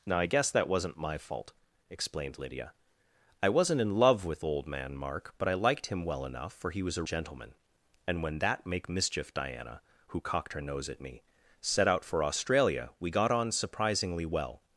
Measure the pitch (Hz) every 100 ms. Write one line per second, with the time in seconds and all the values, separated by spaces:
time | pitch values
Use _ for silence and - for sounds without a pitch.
0 | - 87 87 143 139 117 78 92 85 78
1 | 78 76 - 62 - _ _ _ _ 87
2 | - 76 69 67 65 64 60 _ _ _
3 | _ _ _ _ 98 135 180 147 107 101
4 | 127 117 87 76 80 73 71 69 67 69
5 | 69 73 - _ 95 92 113 147 - 95
6 | 85 69 67 64 76 - 90 87 90 85
7 | 80 82 80 67 57 - _ _ _ _
8 | - 87 80 78 98 127 92 90 - 92
9 | - - 73 - 67 60 58 57 _ _
10 | _ 85 - 87 - 76 71 69 69 65
11 | 67 60 _ _ _ _ - - 98 90
12 | - 85 73 - - 131 120 65 60 _
13 | - 104 113 120 117 - - - 107 104
14 | 95 85 82 80 67 - _